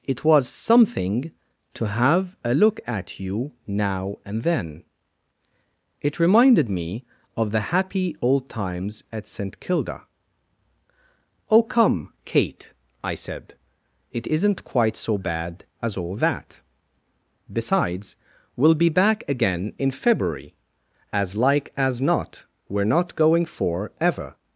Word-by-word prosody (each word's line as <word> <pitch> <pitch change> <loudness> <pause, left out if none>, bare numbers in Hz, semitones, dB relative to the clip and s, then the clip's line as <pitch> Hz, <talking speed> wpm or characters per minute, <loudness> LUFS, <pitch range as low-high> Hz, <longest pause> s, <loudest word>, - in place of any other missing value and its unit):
It 135 -3 -4
was 150 -5 +5
something 145 - +2 0.4
to - - -3
have 145 - +2
a 120 +1 +1
look 215 +7 +4
at 110 -8 -5
you 105 +9 -4 0.2
now 100 -1 -2
and 110 +3 -4
then. 85 - -1 1.2
It 145 +3 -2
reminded 205 - +6
me 90 +6 -4 0.3
of 110 -2 -1
the 110 +7 -1
happy 185 -2 0
old 135 +2 +2
times 95 0 -5
at 110 -3 -7
Saint 100 -1 -7
Kilda.' 180 - -2 1.5
'Oh, 225 +1 +8
come, 225 - +1
Kate,' - - -1 0.3
I - - -2
said, - - -8 0.6
'it 115 -1 -5
isn't 195 +5 +1
quite 115 -3 +1
so 110 -2 -1
bad 85 -1 -5 0.2
as 115 -4 -3
all 90 +2 -4
that. - - -2 0.9
Besides, 90 +3 -1 0.4
we'll 155 +5 +5
be 170 +2 +4
back 210 +7 +3
again 105 -8 0
in 135 -1 +1
February, 85 - 0 0.6
as 100 -1 -1
like 140 +5 +2
as 130 -3 0
not. 135 - -1 0.2
We're 100 +2 0
not 175 +4 +1
going 160 +2 +4
for 90 - -3
ever.' 170 -1 -1
120 Hz, 125 wpm, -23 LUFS, 100-165 Hz, 1.5 s, Oh